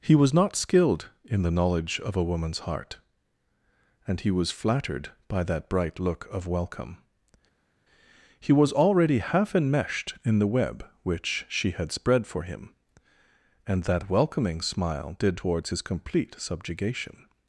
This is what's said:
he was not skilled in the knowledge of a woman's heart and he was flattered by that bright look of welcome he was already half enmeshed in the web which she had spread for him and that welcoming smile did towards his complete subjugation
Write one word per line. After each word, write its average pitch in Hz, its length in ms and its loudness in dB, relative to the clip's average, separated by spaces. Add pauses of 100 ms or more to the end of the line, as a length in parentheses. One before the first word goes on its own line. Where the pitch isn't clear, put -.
he 156 140 8
was 139 180 6
not 190 220 2
skilled 156 540 2 (160)
in 98 180 0
the 85 80 2
knowledge 87 480 0
of - 160 -6
a 92 80 2
woman's 82 360 -2
heart - 380 -8 (1080)
and 92 120 -4
he 104 120 0
was 90 180 0
flattered 110 640 -4 (160)
by 92 160 -2
that 85 260 -4
bright 87 300 -2
look 90 340 -4
of 92 140 -6
welcome 87 500 -6 (1400)
he - 140 2
was 143 180 6
already 165 480 4
half - 380 0
enmeshed 143 680 -2
in 110 140 4
the 104 80 4
web 101 400 -2 (160)
which - 460 -4
she - 220 -2
had 85 200 -4
spread 123 340 0
for - 180 -8
him - 300 -12 (960)
and 92 160 0
that 90 260 -2
welcoming 98 520 0
smile 82 580 -4
did 92 220 0
towards 85 340 -2
his - 140 -6
complete - 560 -4
subjugation - 880 -8 (240)